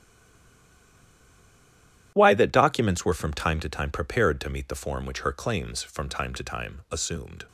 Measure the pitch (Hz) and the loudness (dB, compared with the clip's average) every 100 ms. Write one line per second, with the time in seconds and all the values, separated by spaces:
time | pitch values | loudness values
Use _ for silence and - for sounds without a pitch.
0 | _ _ _ _ _ _ _ _ _ _ | _ _ _ _ _ _ _ _ _ _
1 | - _ _ _ - _ _ _ - _ | -20 _ _ _ -20 _ _ _ -20 _
2 | - - 202 101 101 131 151 - 117 87 | -2 6 8 8 6 6 4 4 0 0
3 | - 87 80 - 82 80 80 - 71 - | -2 -2 -2 -2 0 0 -4 -4 -4 -4
4 | - 127 98 69 73 69 67 64 - 67 | -2 2 2 2 -4 -6 -6 -8 -6 -6
5 | 65 65 67 65 127 104 58 60 - - | -6 -4 -4 -4 -4 -4 -4 -8 -10 -8
6 | 71 - 65 64 64 58 55 58 - 82 | -6 -4 -6 -6 -8 -8 -10 -12 -10 -6
7 | - 82 50 87 - | -4 -6 -10 -16 -16